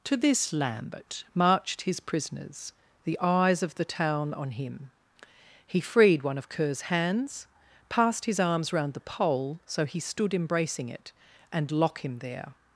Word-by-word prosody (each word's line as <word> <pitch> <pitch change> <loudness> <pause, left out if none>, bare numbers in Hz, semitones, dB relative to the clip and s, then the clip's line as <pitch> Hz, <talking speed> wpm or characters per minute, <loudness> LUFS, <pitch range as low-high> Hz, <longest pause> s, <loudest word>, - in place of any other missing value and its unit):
To 280 - +2
this 275 -1 +4
Lambert 140 -8 -5
marched 180 +1 +4
his 185 -2 -2
prisoners, 160 -4 -6 0.3
the 160 - -3
eyes 180 0 +4
of 170 -5 -3
the 170 -2 -2
town 150 -3 -1
on 140 -3 -6
him. 135 +2 -9 0.7
He 180 - 0
freed 190 - +7
one 140 -1 -2
of 135 - -9
Kerr's 145 -5 -2
hands, 185 +10 -1 0.4
passed 230 -1 +3
his 220 -4 -1
arms 165 -4 +1
round 145 -4 0
the 150 - -9
pole 135 +4 -2
so 160 - -1
he 160 +4 -6
stood 200 +6 -2
embracing 165 -6 -1
it, - - -14 0.4
and 155 -3 -2
lock 160 +1 +1
him 130 -4 -6
there. 130 +2 -10
165 Hz, 160 wpm, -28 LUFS, 145-185 Hz, 0.7 s, freed